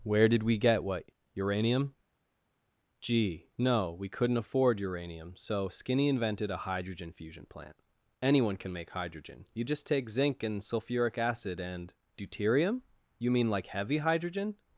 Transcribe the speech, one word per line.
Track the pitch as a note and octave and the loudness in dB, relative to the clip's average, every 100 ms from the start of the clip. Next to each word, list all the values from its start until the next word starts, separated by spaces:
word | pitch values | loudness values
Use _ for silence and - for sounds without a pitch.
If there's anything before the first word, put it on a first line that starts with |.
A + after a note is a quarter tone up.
Where | G#2+ G#2 A2+ | 2 6 6
did | A#2 | 6
we | A2 A2 | 4 4
get | A#2+ G#2+ | 6 4
what | F#2 F2+ - _ _ | 2 -4 -6 _ _
uranium? | - G2 G2+ A2+ B2+ C#3 - _ _ _ _ _ _ _ _ _ _ | -2 0 2 2 2 0 -6 _ _ _ _ _ _ _ _ _ _
Gee, | - A#2 G#2 E2 _ - | 0 2 2 -2 _ -2
no, | B2+ A#2+ F2+ F2 | 2 2 0 -4
we | G2 | -8
couldn't | - A#2+ A#2+ | -2 0 0
afford | A2+ C3 B2+ G#2 | 0 2 4 2
uranium, | G2 F2 F2 E2 E2+ F2+ | -2 -4 -6 -10 -12 -14
so | - G#2 F#2+ | -4 -2 -2
Skinny | - - B2+ C#3+ | -6 -2 0 2
invented | C3+ A2+ G2+ G#2 | 2 0 -2 -4
a | F2+ | -4
hydrogen | G2 F#2 F#2 F2+ F2 | -4 -6 -6 -8 -12
fusion | - D#2+ E2+ | -12 -14 -14
plant. | - D#2 D2+ - _ _ _ _ | -16 -16 -16 -20 _ _ _ _
Anyone | C3 C#3+ A2+ F#2+ | 2 4 2 -2
can | G2 | -6
make | F2+ E2 | -8 -8
hydrogen. | F#2 F2 D#2+ - - - | -6 -6 -8 -16 -18 -12
You | A2+ | -8
just | A#2+ D3 - | -4 -4 -2
take | C#3 A#2 | -2 0
zinc | G#2+ C#3+ C3 | 0 0 0
and | A2 G#2 | -4 -4
sulfuric | - A2+ - A#2+ A#2+ - | -4 -6 -2 0 0 0
acid | A#2 A#2+ G2 F2+ | -2 -2 -6 -6
and... | F2+ F2+ F2 _ _ - | -6 -6 -10 _ _ -12
Deuterium? | G2 - G#2 C3 F3 B3+ _ _ _ _ | -10 0 2 4 2 -2 _ _ _ _
You | A#2+ | 2
mean | B2 A2+ | 4 4
like | G2+ - | 0 -2
heavy | G2 G#2 D3+ | -6 -2 0
hydrogen? | D#3 E3 F3 G3 G#3 G3+ _ | 2 0 -2 -4 -4 -6 _